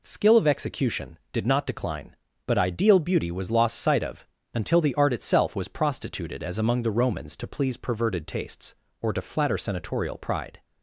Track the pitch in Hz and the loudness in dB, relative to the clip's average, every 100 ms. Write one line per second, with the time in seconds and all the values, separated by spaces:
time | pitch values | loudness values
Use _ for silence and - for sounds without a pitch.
0 | - - 208 226 147 139 - - 127 - | -6 2 6 6 4 0 -4 0 -2 0
1 | 67 76 _ 117 104 135 - - 90 76 | -10 -14 _ -2 0 0 0 -4 -4 -6
2 | - _ _ _ - 110 92 87 214 190 | -10 _ _ _ -2 2 2 2 4 4
3 | 151 180 85 90 92 113 117 - - 139 | 4 0 0 -4 0 2 2 2 2 0
4 | 73 - - _ _ 117 104 170 151 139 | -2 -10 -20 _ _ -4 2 2 2 2
5 | 143 120 - 165 87 98 95 - 156 - | 2 2 2 4 2 -2 -6 -2 -2 -2
6 | - - 82 67 78 95 110 123 113 104 | -6 -6 -6 -6 -4 0 0 2 0 2
7 | 127 85 76 - 113 - 135 120 - 110 | 0 0 -6 -8 -8 -2 -2 -2 -4 0
8 | 113 92 78 113 - - - - _ _ | 0 0 -4 -6 -6 -4 -6 -8 _ _
9 | 113 98 - - 147 98 - 92 - 127 | -2 -2 -2 -2 0 0 0 -2 -4 -4
10 | 82 60 - 87 62 - _ _ | -2 -4 -4 -4 -4 -16 _ _